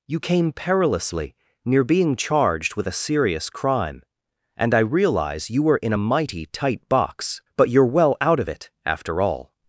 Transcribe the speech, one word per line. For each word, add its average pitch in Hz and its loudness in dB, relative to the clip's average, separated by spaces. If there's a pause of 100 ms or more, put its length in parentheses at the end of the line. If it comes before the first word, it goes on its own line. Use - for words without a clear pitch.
You 156 -4
came 170 2
perilously 120 -2 (280)
near 135 4
being 156 2
charged 107 0
with 104 -4
a 87 -6
serious 117 -2
crime, 110 -4 (560)
and 117 0
I 117 4
realize 110 0
you 131 -2
were 156 2
in 110 -2
a 110 0
mighty 107 -2
tight 135 -4
box, - -2 (160)
but 127 4
you're 123 6
well 151 4
out 147 2
of 101 -4
it, - -10 (140)
after 80 -2
all. 73 -2 (140)